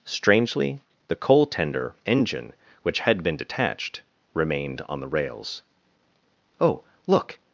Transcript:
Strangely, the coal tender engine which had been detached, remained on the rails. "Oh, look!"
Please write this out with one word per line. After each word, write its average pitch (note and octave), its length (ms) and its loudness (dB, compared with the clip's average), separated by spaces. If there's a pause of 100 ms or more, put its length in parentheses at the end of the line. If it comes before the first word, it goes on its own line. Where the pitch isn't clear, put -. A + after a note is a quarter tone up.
Strangely, B2+ 720 2 (280)
the E2 80 -2
coal D3 300 6
tender C2+ 600 -4
engine C2 480 0 (300)
which - 180 -2
had G#2 220 0
been E2 140 0
detached, - 680 -6 (320)
remained C#2+ 540 -2
on C#2+ 120 -6
the C2+ 80 -10
rails. C2+ 540 -4 (1000)
"Oh, - 240 2 (220)
look!" - 340 0 (140)